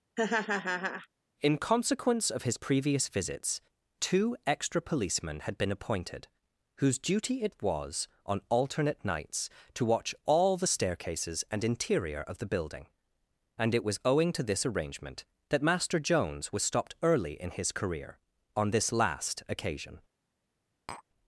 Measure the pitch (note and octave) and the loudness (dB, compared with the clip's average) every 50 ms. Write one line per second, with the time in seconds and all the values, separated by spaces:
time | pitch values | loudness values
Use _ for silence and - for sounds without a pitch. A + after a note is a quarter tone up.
0 | _ _ _ - A3+ G3+ A3+ A3 G3 - G3+ G3 E3+ F#3 F3+ F3 F#3 F#3 - F#3+ | _ _ _ -2 0 2 2 0 0 0 -2 -2 0 -2 -2 -2 -2 -4 -6 -8
1 | - _ _ _ _ _ _ _ - D3 D#3 D#3 - - A3 A#3+ A#3 - C#4+ - | -14 _ _ _ _ _ _ _ 2 2 2 2 2 2 2 2 2 0 -2 2
2 | - B3 A#3+ A#3 - - - - - B2 - - - - C#3 C3+ C3+ D3 C#3 C3 | 2 2 2 2 0 -2 -4 -2 -2 -2 -2 -2 0 2 2 4 4 2 2 2
3 | - - - G2 F2 D#2 C#2 - - - - - _ _ _ _ _ _ _ _ | 0 0 -2 -2 -2 -2 -6 -6 -4 -6 -6 -6 _ _ _ _ _ _ _ _
4 | - - F3+ F#3+ G#3 A#3 A#3+ - _ D3 - - - - - F3 - - E3+ C#3 | -2 2 4 4 4 2 0 -2 _ 0 0 0 -2 -2 -2 -2 -2 0 0 0
5 | G2+ E2+ - - - D#2+ D2 D2+ - - G2+ _ G#2 G2 G2+ - - - A2+ F#2 | 0 0 -2 -4 -4 -4 -6 -4 -4 -6 0 _ 0 0 0 -2 -2 -2 -2 -2
6 | E2+ - - - - _ _ _ _ _ _ _ _ _ _ - C#3+ C3+ B2+ - | -2 -6 -10 -12 -14 _ _ _ _ _ _ _ _ _ _ 2 2 2 2 2
7 | - - F#3 G#3+ - - B3+ C4+ G#3+ G#3 - _ G#2+ G2 E2 D2+ C#2+ C#2+ D#2+ - | 0 0 0 0 0 -2 -2 -2 -2 -4 -4 _ 0 0 0 0 -4 -4 -6 -6
8 | - _ _ _ _ - G2+ G2 _ _ A#2+ A#2+ C3+ C3 - - D3+ D3 - _ | -6 _ _ _ _ -2 -2 -2 _ _ 2 2 2 0 0 0 0 0 0 _
9 | - G2+ E2+ D2+ C#2+ - - - - - - - - - _ - B2 A2 A2+ A2 | -2 -2 -2 -2 -4 -6 -6 -6 -6 -6 -12 -20 -20 -16 _ 0 4 4 4 2
10 | - - - _ _ - D3 E3 F3+ G3 F#3+ F3 F#3 E3 - - A2 F#2 F2 - | 2 -6 -8 _ _ 4 4 6 6 4 4 2 0 0 2 2 0 0 0 -2
11 | - F2+ E2 - - E2 E2 - - _ G#2+ G#2+ G#2+ A2 A#2+ - - - G#3+ D#3+ | -4 -6 -4 -4 -4 -6 -6 -6 -6 _ -4 0 0 0 0 0 0 0 0 0
12 | F#2+ D#2 D2+ D2 D2+ - F2+ - A2+ G2+ G#2+ F2+ D#2+ D2+ D2+ C#2 D2 _ _ _ | 0 -2 -4 -6 -6 -8 -6 -8 -4 -2 -2 -2 -2 -4 -8 -14 -14 _ _ _
13 | _ _ _ _ _ _ _ _ _ _ _ - A2+ A#2 A2 A#2 - G#2+ G2 - | _ _ _ _ _ _ _ _ _ _ _ -2 0 2 2 2 2 0 -2 0
14 | - B2+ C3+ D3+ E3 F3 E3 - C3+ G2+ G2 - - C3+ G2+ F2+ D#2 C#2+ - - | 2 4 4 4 4 2 0 -2 0 0 0 0 0 0 0 -2 -4 -4 -8 -10
15 | - C#2 B1+ - - _ _ _ _ _ - C#3 C#3+ D#3+ F3+ F3 - - - E3 | -10 -12 -12 -12 -18 _ _ _ _ _ 0 2 2 2 2 2 0 0 0 0
16 | C#3+ - F3 D3+ A2 D#2 D2 D2 C#2+ - - G2+ - - - B2 - - - _ | 2 2 2 2 2 0 -2 -6 -8 -4 -4 -2 -2 0 0 0 -2 -2 -6 _
17 | - E3 E3+ B2+ F2 D2 D2 - F2+ F2+ - - F2+ - - - A2 F#2 E2+ D2 | 2 4 4 4 2 -2 -6 -6 -8 -6 -4 -2 -4 -2 -2 -2 -2 -2 -2 -4
18 | C2 B1 - _ _ _ _ _ _ _ _ A2 G#2+ G#2 G2+ A2 - - A#2 A2+ | -6 -10 -16 _ _ _ _ _ _ _ _ 0 0 2 2 2 2 2 2 2
19 | A2+ F#2 C#2+ - - - - - - - G#2+ - - F#2+ D2+ C#2 - - - F2 | 2 2 2 -2 -6 -6 -6 -8 -6 -6 -6 -4 -2 -4 -4 -4 -8 -12 -14 -18
20 | _ _ _ _ _ _ _ _ _ _ _ _ _ _ _ _ _ - - - | _ _ _ _ _ _ _ _ _ _ _ _ _ _ _ _ _ -14 -14 -14
21 | _ _ _ _ _ | _ _ _ _ _